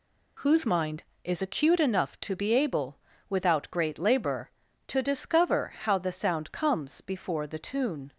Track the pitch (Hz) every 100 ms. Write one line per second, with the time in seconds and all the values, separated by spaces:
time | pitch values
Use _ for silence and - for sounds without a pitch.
0 | _ _ _ - 277 320 233 175 156 156
1 | _ _ - 175 190 - 311 349 285 208
2 | 135 - - 185 202 233 294 170 131 -
3 | _ _ _ 190 180 156 - 175 160 -
4 | 185 262 165 127 - _ _ _ - 269
5 | 262 277 - 330 339 170 85 - - 190
6 | 180 - 196 165 156 - 311 196 143 -
7 | - 190 - 160 151 151 - 277 247 151
8 | 135